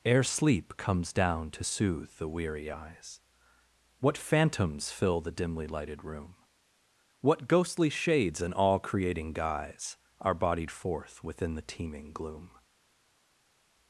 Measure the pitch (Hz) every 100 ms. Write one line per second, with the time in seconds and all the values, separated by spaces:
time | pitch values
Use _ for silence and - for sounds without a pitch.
0 | 117 127 127 - 151 95 - - - 92
1 | 85 - 90 82 78 - - - 104 78
2 | 76 - 80 82 80 76 76 76 80 85
3 | - - _ _ _ _ _ _ _ _
4 | 135 151 - 156 160 - 90 73 - -
5 | 98 85 82 78 85 82 76 78 76 73
6 | 78 76 76 90 _ _ _ _ _ _
7 | _ _ 131 160 127 170 175 - 156 -
8 | - 151 95 78 90 92 98 95 - 101
9 | 90 82 78 80 80 76 73 - - -
10 | _ _ 98 85 90 82 82 - 95 78
11 | - - 82 - 87 80 - - 82 73
12 | 76 76 80 78 90 - _ _ _ _
13 | _ _ _ _ _ _ _ _